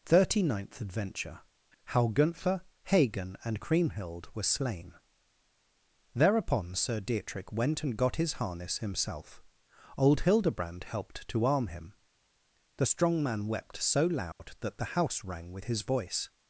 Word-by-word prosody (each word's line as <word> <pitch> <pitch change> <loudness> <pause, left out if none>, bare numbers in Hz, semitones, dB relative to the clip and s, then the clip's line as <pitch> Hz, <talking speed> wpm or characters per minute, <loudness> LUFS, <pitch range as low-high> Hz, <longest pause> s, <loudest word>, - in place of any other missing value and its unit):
Thirty 190 +5 +6
Ninth 120 - -3
Adventure 100 -1 -6 0.4
How 120 -1 +3
Gunther, 170 - +1 0.2
Hagen, 105 - +3
and 110 -2 -4
Kriemhild 105 - -1
Were 110 - -6
Slain 95 - 0 1.2
Thereupon 115 - +3
Sir 110 +4 +1
Dietrich 100 -2 -4
went 130 +9 0
and 125 -7 -2
got 125 +2 +2
his 165 -2 +1
harness 90 -1 -3
himself. 100 -6 -4 0.5
Old 140 +2 +6
Hildebrand 165 - +2
helped - - -8
to 115 - -1
arm 130 -1 +3
him. 85 -2 -13 0.8
The - - +3
strong 170 -2 +3
man 110 -7 -2
wept 110 0 -5
so 145 +3 +5
loud 135 - -4
that - - -5
the - - -5
house - - +1
rang 90 -2 -9
with 95 +2 -11
his 115 -2 -1
voice. 125 -6 -1
115 Hz, 140 wpm, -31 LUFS, 95-150 Hz, 1.2 s, Thirty